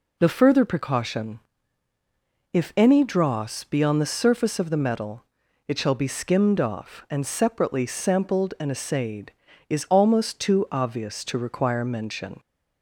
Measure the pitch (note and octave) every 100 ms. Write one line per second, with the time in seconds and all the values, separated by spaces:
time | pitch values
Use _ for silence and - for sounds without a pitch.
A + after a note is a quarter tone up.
0 | _ _ E3+ - C4 C#4 A#3 E3 - B2+
1 | A#2+ A#2 A2 A2 _ _ _ _ _ _
2 | _ _ _ _ _ F3+ - - A3+ C#4+
3 | C4 F3+ D3+ A2+ A2 - - D3 D3 D3+
4 | D3 - A#3 A#3 A3+ - E3+ D#3 C3+ A#2
5 | G#2 A2 _ _ _ _ - C#3+ D3 C3
6 | C3+ - - F3+ G#3 F#3+ B2 G2+ - -
7 | - C#3+ C3+ - A3+ - D#3+ C3+ B2 -
8 | - F#3 F#3+ F#3+ F#3+ - D3 C3 - C#3+
9 | A#2 G#2 G2 _ _ - _ D3+ - F#3+
10 | G#3 A3+ A3+ - - G3 G3+ C3+ B2+ A#2
11 | G#2 - - A#2+ A#2 - B2+ A#2+ A#2+ A#2
12 | A2 - F#2+ - _ _ _ _